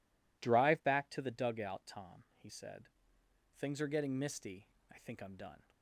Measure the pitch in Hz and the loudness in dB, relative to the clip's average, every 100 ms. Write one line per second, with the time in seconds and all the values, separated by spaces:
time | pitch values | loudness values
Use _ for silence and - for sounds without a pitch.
0 | _ _ _ _ 120 117 143 156 - 139 | _ _ _ _ 6 8 8 6 4 2
1 | - - 131 120 123 113 101 92 - 104 | 0 -6 -6 -2 -2 -2 -6 -6 -10 -14
2 | 92 113 - _ 104 - 104 101 110 _ | -14 -18 -20 _ -18 -14 -12 -14 -18 _
3 | _ _ _ _ _ - 139 143 147 151 | _ _ _ _ _ -8 -6 -2 0 0
4 | 143 131 143 - 107 92 - _ _ - | 0 -2 -2 -6 -10 -12 -16 _ _ -18
5 | - 117 98 95 95 71 _ _ | -14 -12 -12 -12 -14 -14 _ _